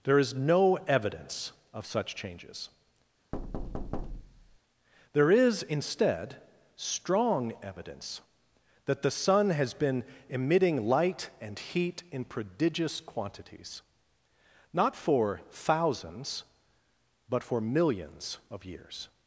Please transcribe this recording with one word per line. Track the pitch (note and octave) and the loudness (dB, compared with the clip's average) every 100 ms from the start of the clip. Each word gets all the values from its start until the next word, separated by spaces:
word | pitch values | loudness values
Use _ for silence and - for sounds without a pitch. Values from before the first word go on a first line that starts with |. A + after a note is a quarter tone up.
There | - C#3+ | 6 4
is | B2+ | 4
no | C3 C#3 F3 F#3+ F#3 - | 0 4 6 6 4 2
evidence | C3+ G#2 D#2+ - - - - _ | 2 2 -6 -10 -10 -10 -14 _
of | A2 | -14
such | - A2+ G2+ | -4 -4 -4
changes. | - G2 F2 - - - _ _ _ _ _ _ - - - - - - - - - - - _ _ _ _ _ _ _ | -8 -10 -12 -16 -16 -16 _ _ _ _ _ _ -10 -8 -8 -6 -8 -6 -6 -6 -10 -14 -20 _ _ _ _ _ _ _
There | D3 D3 | 4 6
is, | A3 B3+ G3+ | 8 6 2
instead, | - D3 - - G3 E2+ G#2+ - - _ _ | -4 -4 -4 0 2 2 -6 -14 -20 _ _
strong | - - - - F#3+ A#3+ D#3+ A#2 - | -12 -8 -6 0 2 2 0 -2 -6
evidence | G2+ F2+ E2 C#2 - - _ _ _ _ _ _ - | -12 -12 -14 -14 -14 -14 _ _ _ _ _ _ -4
that | C#3 | 0
the | C#3+ | 0
sun | - - G3 G#3 | 0 4 6 4
has | D3+ B2+ | 2 0
been | - D3 B2+ - - - | 0 0 0 -4 -18 -8
emitting | B2+ C3 F3+ F3+ D3 G#2+ | -4 2 4 4 2 2
light | C3+ F3+ F3+ - - | 2 2 -2 -12 -12
and | G#2+ G2+ | -12 -12
heat | - F3 F3 - - | -4 -2 -2 -6 -10
in | C3 | -8
prodigious | B2 B2+ G#2 F#2 E3 E3 D#3+ - | -6 -8 -10 0 0 0 -4 -4
quantities, | - - G2+ - - E2 - - _ _ _ _ _ _ _ _ _ | -8 -8 -8 -10 -18 -16 -14 -16 _ _ _ _ _ _ _ _ _
not | E3 A#3 - | 0 0 0
for | - C3+ G#2 F2+ - | 2 4 4 -2 -10
thousands, | - - D#3+ E3 A#2+ E2 F2+ C#3 - - _ _ _ _ _ _ _ _ | -6 0 2 2 -2 -8 -12 -10 -10 -12 _ _ _ _ _ _ _ _
but | B2 | -4
for | - B2 | -2 -2
millions | A2 C#3+ E3+ G2+ D#2 D2+ - - _ | 0 2 2 0 -8 -12 -12 -12 _
of | G2 | -14
years. | F#2+ E2 - - - _ | -12 -14 -14 -16 -16 _